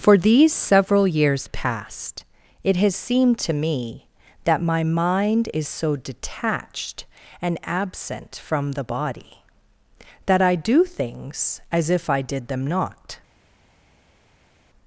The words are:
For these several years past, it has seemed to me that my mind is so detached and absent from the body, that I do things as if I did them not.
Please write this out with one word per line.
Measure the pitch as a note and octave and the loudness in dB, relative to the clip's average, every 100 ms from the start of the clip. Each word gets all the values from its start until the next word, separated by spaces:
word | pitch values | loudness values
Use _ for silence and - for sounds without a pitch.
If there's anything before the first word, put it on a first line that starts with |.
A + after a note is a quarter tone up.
For | - G3+ | 6 6
these | G3 A#3+ D#4 | 6 6 6
several | - - G3 F#3+ G3+ G3 | 4 2 2 4 2 2
years | D#3 D3 C#3 - | 2 2 0 -4
past, | - B2+ A2+ - - - - - _ _ _ | -4 -2 -4 -10 -14 -14 -14 -20 _ _ _
it | F#3+ F3+ | -2 2
has | G3+ | 0
seemed | - - B3 B3+ A#3 | 0 -2 2 4 2
to | - | -2
me | D3 D#3+ C#3 A#2+ B2 _ _ _ - | -2 -2 -2 -4 -10 _ _ _ -6
that | - E3 | 0 0
my | E3 E3 | 2 0
mind | D#3+ E3 F3 F#3 G#3 A3+ A3+ | 0 0 0 0 0 0 -2
is | D#3 D3 | -4 -6
so | - D#3 C#3+ | -4 -2 -2
detached | C3+ B2 - - A3+ E3+ - - - - - - - - | -6 -10 -12 -6 -4 -4 -8 -12 -12 -14 -18 -20 -20 -6
and | F3 E3+ | -4 -4
absent | - F3 G3 - - A2 - - | -4 -4 -4 -8 -10 -10 -10 -18
from | - D3+ C#3+ | -4 -2 -2
the | C#3 | -6
body, | B2 A#2+ D3 - - - _ _ _ _ _ _ - - - | -4 -4 -4 -8 -16 -20 _ _ _ _ _ _ -20 -8 0
that | F#3 | 4
I | F#3 | 4
do | F3+ F3+ C#4 | 2 4 4
things | F4+ - A#2+ B2 B2+ - - - - | 4 0 -6 -6 -12 -8 -8 -10 -4
as | E3+ D#3 | -2 0
if | F3+ - | 0 0
I | C#3 | -2
did | C3 C3+ A#2+ | -2 -6 -4
them | C3 C3+ | -4 -2
not. | F3+ D3+ - - - _ _ _ _ _ _ _ _ _ _ _ _ _ _ _ _ | -2 -4 -8 -20 -20 _ _ _ _ _ _ _ _ _ _ _ _ _ _ _ _